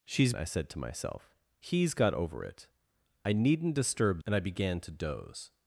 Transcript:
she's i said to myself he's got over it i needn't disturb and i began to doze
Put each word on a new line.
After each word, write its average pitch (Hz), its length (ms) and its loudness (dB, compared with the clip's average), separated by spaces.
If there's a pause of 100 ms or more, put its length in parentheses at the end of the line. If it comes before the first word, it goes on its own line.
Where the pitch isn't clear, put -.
she's 131 300 4
i 80 100 -4
said 80 240 -4
to 78 100 -8
myself - 560 -8 (240)
he's 175 340 0
got 110 200 4
over 71 300 -4
it - 260 -14 (540)
i 104 100 2
needn't 151 420 2
disturb 104 500 2
and 104 100 0
i 104 40 2
began 90 420 -2
to - 100 -14
doze 71 600 -8 (140)